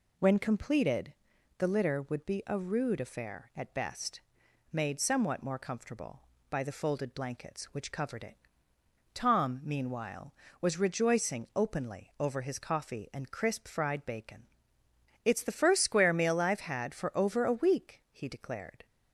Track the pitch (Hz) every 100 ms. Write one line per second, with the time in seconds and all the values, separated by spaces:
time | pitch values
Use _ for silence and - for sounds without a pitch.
0 | _ _ 190 202 - 208 - 294 175 113
1 | - - _ _ _ _ 180 208 185 139
2 | 139 151 - 196 - 202 180 220 254 190
3 | 127 - 110 98 - - 127 - 95 -
4 | - - _ _ _ _ _ 160 147 143
5 | - 262 202 127 135 131 - 120 - 117
6 | 55 - _ _ _ 139 135 - 156 143
7 | 131 - 127 120 - - - 143 - -
8 | 143 117 - - _ _ _ _ _ _
9 | _ - 247 220 135 127 147 147 127 123
10 | 107 92 139 _ - - 180 165 196 185
11 | 226 233 - 120 117 - 214 160 120 95
12 | - - 143 135 127 127 - 160 - 117
13 | 98 135 131 - 220 220 - - 147 143
14 | - 113 - - - _ _ _ _ _
15 | _ _ 226 226 - - 320 381 - 220
16 | 180 170 165 170 175 208 - 127 123 -
17 | 180 - 202 233 240 233 359 349 - -
18 | _ - 135 120 - 113 87 - - _
19 | _